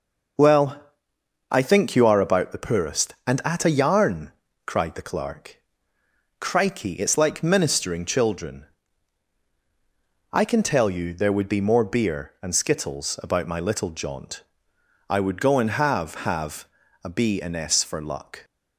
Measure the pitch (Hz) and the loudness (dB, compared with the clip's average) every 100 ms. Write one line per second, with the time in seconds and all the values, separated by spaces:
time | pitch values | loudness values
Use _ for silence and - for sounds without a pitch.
0 | _ _ _ - 147 151 143 - _ _ | _ _ _ 4 6 8 4 -2 _ _
1 | _ _ _ _ _ 131 131 202 185 127 | _ _ _ _ _ 0 4 4 4 6
2 | 113 104 92 92 90 - - 110 78 - | 6 6 4 2 0 -8 -2 -2 0 -4
3 | - - - 135 - 170 175 139 139 196 | -6 -6 -2 -2 -2 0 0 2 2 4
4 | 185 82 73 _ _ _ - 101 82 87 | 2 -2 -10 _ _ _ -4 -2 -2 -6
5 | - 85 69 76 - - _ _ _ _ | -8 -6 -6 -10 -20 -20 _ _ _ _
6 | _ _ _ _ - 180 196 - 101 85 | _ _ _ _ -2 0 0 -2 -8 -4
7 | 98 - 151 - 165 196 160 - 92 85 | -2 2 0 0 0 2 2 0 -2 -6
8 | 85 135 113 101 78 69 73 _ _ _ | -2 0 0 -2 -10 -12 -20 _ _ _
9 | _ _ _ _ _ _ _ _ _ _ | _ _ _ _ _ _ _ _ _ _
10 | _ _ _ 151 214 226 202 143 107 87 | _ _ _ -2 2 0 2 2 2 0
11 | 87 87 101 101 98 104 101 117 110 123 | -4 0 0 2 0 0 4 2 2 0
12 | 101 73 71 _ 90 - - - - 71 | 0 -2 -10 _ -4 -4 0 -2 -4 -8
13 | - - 85 90 80 85 87 110 92 78 | -8 -8 -2 -2 -2 -4 -4 -4 -6 -6
14 | 76 67 - - _ _ _ _ _ _ | -8 -8 -12 -16 _ _ _ _ _ _
15 | _ 101 98 90 135 139 110 101 147 113 | _ 0 0 0 2 2 0 0 0 0
16 | 78 - 110 82 78 - - _ _ _ | -4 -6 -4 -4 -6 -10 -18 _ _ _
17 | 90 90 117 98 87 85 78 - - 80 | -8 -2 0 -2 -4 -8 -2 -2 -2 -8
18 | 76 69 - - - _ _ | -8 -10 -10 -20 -20 _ _